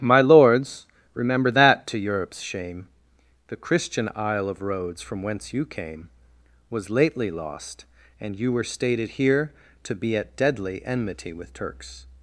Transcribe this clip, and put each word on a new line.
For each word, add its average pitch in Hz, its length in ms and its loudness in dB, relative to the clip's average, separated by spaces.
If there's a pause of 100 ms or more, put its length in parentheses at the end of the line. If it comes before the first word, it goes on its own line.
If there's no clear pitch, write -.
My 123 160 6
lords, 135 680 6 (260)
remember 127 380 0
that, 135 360 6
to 113 120 -6
Europe's 101 420 -4
shame, 90 460 -10 (640)
The 113 60 -8
Christian - 600 -2
isle 107 340 -2
of 98 140 -8
Rhodes, 92 400 -6
from 101 180 -10
whence 104 320 -8
you 131 100 -4
came, 80 460 -12 (600)
Was 104 180 -6
lately 123 440 0
lost, 76 520 -12 (360)
and 101 180 -10
you 123 140 -2
were 120 100 -2
stated 117 480 -4
here 135 420 0 (300)
To 113 140 -6
be 110 200 -2
at - 200 -6
deadly 104 480 -2
enmity 110 480 -6
with 82 200 -14
Turks. - 540 -14 (160)